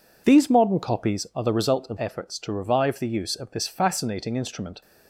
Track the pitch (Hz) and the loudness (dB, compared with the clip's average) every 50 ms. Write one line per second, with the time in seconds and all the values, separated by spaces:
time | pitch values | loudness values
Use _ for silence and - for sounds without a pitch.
0 | _ _ _ _ _ 233 269 302 277 - 247 240 226 202 196 170 - - 117 - | _ _ _ _ _ 8 8 8 8 6 4 4 4 4 0 -2 0 -2 -4 0
1 | - 113 101 98 - - _ 123 117 117 110 113 107 139 131 131 131 - 113 - | 0 -2 -2 -2 -6 -8 _ -2 0 0 2 2 2 2 0 0 -2 -8 -8 -6
2 | 120 101 - - 85 _ - - - - 104 101 95 107 120 131 135 139 127 - | -6 -8 -6 -10 -12 _ -14 -12 -8 -6 -6 -6 0 0 2 2 2 0 -2 -4
3 | 127 117 113 107 90 - - - 123 - - 117 - - - - 185 185 - - | -4 -4 -2 -4 -4 -4 -8 -8 -10 -10 -8 -8 -8 -8 -2 -2 -2 0 0 -2
4 | 135 117 101 95 - 113 117 127 123 - - - 98 87 92 - _ _ _ _ | -4 -4 -6 -6 -6 -4 -4 -4 -6 -6 -8 -10 -10 -10 -10 -16 _ _ _ _
5 | _ | _